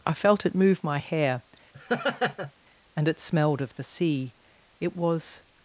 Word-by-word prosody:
I 165 - +2
felt 205 +6 +4
it - - +1
move 190 -1 +5
my 145 -1 -1
hair, 145 -4 0 1.5
and 155 0 0
it 160 0 +1
smelled 150 -4 +2
of 125 -5 -6
the 140 - -9
sea. 135 -7 -1 0.5
It 175 +1 -3
was 170 -2 -1
155 Hz, 150 wpm, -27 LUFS, 145-175 Hz, 1.5 s, move